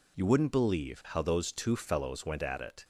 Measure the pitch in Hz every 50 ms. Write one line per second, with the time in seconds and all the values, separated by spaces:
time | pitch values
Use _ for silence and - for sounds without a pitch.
0 | _ _ _ - 95 95 123 139 156 143 - 131 123 107 95 82 69 64 60 -
1 | - - - 82 76 82 85 87 87 - - - - 117 117 - - - 85 73
2 | 67 65 65 - - 80 76 73 73 67 65 64 62 58 - - -